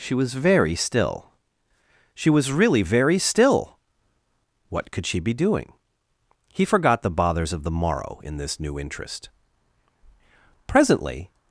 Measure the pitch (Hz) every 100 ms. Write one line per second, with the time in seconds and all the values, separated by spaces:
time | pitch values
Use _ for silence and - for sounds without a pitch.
0 | - 127 131 131 165 190 82 85 - 123
1 | 71 50 - _ _ _ _ _ _ _
2 | _ - 160 151 135 143 226 127 85 117
3 | 135 185 - - 262 - - _ _ _
4 | _ _ _ _ _ _ _ 85 - -
5 | - 92 87 120 185 151 - _ _ _
6 | _ _ _ _ _ - 190 208 151 117
7 | 101 85 87 85 82 87 80 82 85 69
8 | - - - 73 71 - 73 71 71 -
9 | - - - _ _ _ _ _ _ _
10 | - _ _ _ _ _ - - 302 -
11 | 71 64 90 _ _